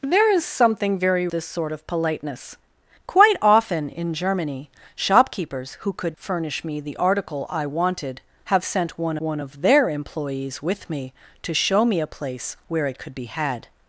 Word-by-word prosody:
There 405 +9 +5
is 355 -4 +3
something 220 -7 +2
very 185 -1 +2
this 165 -1 -3
sort 165 -2 -4
of 155 0 -9
politeness. 155 -5 -4 0.5
Quite 415 +2 +8
often, 210 -8 +4
in 170 +1 -5
Germany, 155 -6 -3 0.2
shopkeepers 180 - +2
who 200 - -2
could 170 -3 -6
furnish 165 -6 -4
me 150 -2 -5
the 145 -1 -9
article 180 -7 0
I 150 -2 -3
wanted 155 -4 -2 0.3
have 190 -2 +2
sent 175 -4 -2
one 165 -1 -2
one 155 -1 -3
of 140 0 -9
their 265 - +6
employees 140 -3 -6
with 190 +6 -4
me 135 -5 -6 0.3
to 165 - -5
show 195 +7 +4
me 215 -8 +2
a 155 - -1
place 130 -5 -7
where 160 -3 -1
it 135 -1 -5
could - - -12
be 130 -2 -8
had. 130 0 -4
165 Hz, 175 wpm, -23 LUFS, 145-190 Hz, 0.5 s, Quite